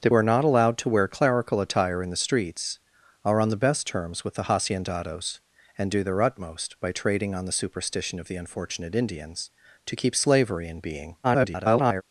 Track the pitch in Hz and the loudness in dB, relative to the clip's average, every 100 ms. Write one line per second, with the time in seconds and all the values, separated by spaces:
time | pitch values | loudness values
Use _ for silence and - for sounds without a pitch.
0 | 117 117 110 120 151 123 113 117 127 110 | 6 4 4 4 4 4 4 2 2 2
1 | 95 - 139 123 - 107 95 110 90 90 | 2 2 2 2 0 -2 0 0 0 0
2 | 90 87 - 131 87 - - - _ _ | -4 -4 0 0 -2 -6 -10 -10 _ _
3 | _ _ 101 107 110 104 131 147 - 95 | _ _ 2 4 2 2 2 0 -4 -6
4 | 85 87 - - 95 98 - 95 92 87 | -6 -8 -8 -6 0 0 0 -2 -2 -4
5 | 85 80 - - _ _ _ - 98 101 | -6 -8 -10 -12 _ _ _ -4 0 0
6 | 95 95 123 - 85 82 - - 90 - | 0 2 2 0 -12 -10 -12 -6 -4 -2
7 | 107 101 101 95 92 - 98 - - 98 | 0 0 -2 -4 -4 -4 -4 -6 -6 -6
8 | - 90 82 90 87 - 87 - 85 107 | -6 -8 -8 -10 -8 -8 -8 -8 -4 -2
9 | 117 80 76 85 - _ - _ - - | -2 -4 -10 -12 -14 _ -20 _ -12 -2
10 | 127 - 143 135 113 87 85 82 80 76 | 0 2 4 4 4 -2 -6 -8 -8 -10
11 | 76 85 127 127 127 90 104 113 - 95 | -12 -2 2 2 2 0 2 4 4 0
12 | - | -6